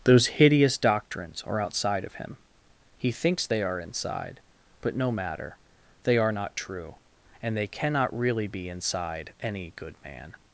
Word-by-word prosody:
Those 125 -1 +9
hideous 145 -3 +7
doctrines 90 -5 0
are 105 +1 -2
outside 100 -1 -1
of - - -11
him; - - -11 0.6
he 125 - 0
thinks 170 +9 +1
they 110 -2 0
are 90 -2 -2
inside, 85 -3 -6 0.4
but - - -2
no 130 -1 0
matter; 110 - -6 0.5
they 120 -1 +5
are 110 -1 +3
not 100 -1 -6
true, 90 -4 -8 0.5
and 115 -1 -3
they 105 -1 -1
cannot 140 -4 -1
really 120 -3 0
be 90 -2 -8
inside 85 -3 -4
any 95 -7 -6
good - - -12
man. - - -14
105 Hz, 160 wpm, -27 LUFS, 95-125 Hz, 0.6 s, Those